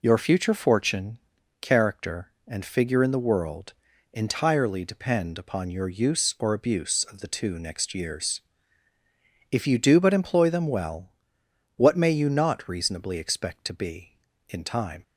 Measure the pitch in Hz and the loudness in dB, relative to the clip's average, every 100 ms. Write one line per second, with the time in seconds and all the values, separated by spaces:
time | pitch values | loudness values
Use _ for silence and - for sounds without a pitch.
0 | 117 113 - 180 - 214 - 110 - 98 | 6 4 6 2 2 0 2 2 2 -4
1 | 98 113 _ _ _ _ - 123 107 - | -8 -12 _ _ _ _ 2 4 4 -2
2 | 92 85 - _ - 107 - - 120 127 | -8 -8 -12 _ -10 -10 -4 -2 2 2
3 | 131 131 120 101 80 80 - _ _ _ | 2 0 0 0 -2 -8 -14 _ _ _
4 | _ - 107 - 160 156 120 95 90 - | _ -6 -4 0 2 2 0 -2 -8 -8
5 | - 117 85 85 - 95 90 90 95 92 | -2 -2 -2 -8 -8 -6 -4 -4 -4 0
6 | 127 160 - - 110 107 120 98 76 - | 0 0 -2 -2 -2 -2 -2 -2 -2 -4
7 | - 101 - - 107 85 82 - - 92 | -4 -10 -10 -6 -4 -6 -10 -8 -8 -6
8 | 85 78 - - _ _ _ _ _ _ | -8 -6 -6 -6 _ _ _ _ _ _
9 | _ _ _ _ _ 131 143 123 139 165 | _ _ _ _ _ -2 0 2 6 6
10 | 190 190 180 175 170 170 160 117 80 80 | 6 2 2 2 4 2 -2 -2 -4 -8
11 | 92 _ _ _ _ _ _ - 131 180 | -16 _ _ _ _ _ _ 6 6 6
12 | 165 156 147 139 160 123 - 90 - 90 | 2 2 2 2 0 -2 -6 -4 -4 -4
13 | 95 87 - - 85 - - 87 87 82 | -6 -6 -4 -4 -6 -8 -12 -6 -8 -8
14 | - _ _ _ _ 87 85 - 98 80 | -18 _ _ _ _ -10 -6 -4 -6 -12
15 | _ | _